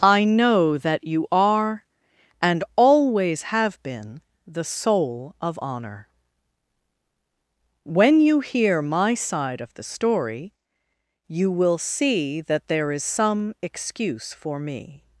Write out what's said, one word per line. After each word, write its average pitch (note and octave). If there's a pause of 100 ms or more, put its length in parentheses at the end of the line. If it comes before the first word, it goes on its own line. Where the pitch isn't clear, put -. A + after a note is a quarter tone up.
I G3+
know G#3+
that D#3
you D#3+
are G#3+ (580)
and E3+ (120)
always A#3
have A3
been A#2 (260)
the E3
soul C#3+
of E3
honor. A#2 (1800)
When A3
you D4+
hear G#3+
my E3+
side C3+
of -
the -
story D#3+ (760)
you F3+
will F3
see D#3+
that D3+
there D#3
is C#3+
some G#3+
excuse -
for D3
me." C#3 (160)